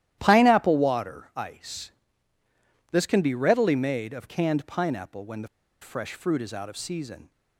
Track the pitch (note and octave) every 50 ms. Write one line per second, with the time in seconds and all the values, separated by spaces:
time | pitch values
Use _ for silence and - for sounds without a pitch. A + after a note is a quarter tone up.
0 | _ _ _ _ - - G3+ A3+ A#3+ B3 A#3 G#3 - F3+ D#3+ C#3+ C#3+ C#3 B2+ A#2+
1 | G#2 F#2 - - - _ _ C3 G#2+ F2 D2 _ - - - - - - _ _
2 | _ _ _ _ _ _ _ _ _ _ _ _ _ _ _ _ _ _ - F3
3 | - - - G3+ E3 C#3+ B2+ B2 C3+ D#3+ A#3 B3 A#3 F#3 D3 B2+ C3 C#3 C#3 A#2+
4 | A2 A2+ C#3 B2 - _ - - E3+ D#3+ D3+ D3 C#3+ - - F3 F3+ E3+ B2+ G2
5 | F#2 - - G2+ G2+ G#2+ A2 A2 G#2+ A2+ _ _ _ _ _ _ - - - B2
6 | G#2+ - - - - F3+ D#3+ C3+ A#2 G2+ A2 G2+ G2+ G2+ G#2 - - - F3+ E3
7 | D3 A#2 F#2+ D#2+ E2 _ _ _ _ _ _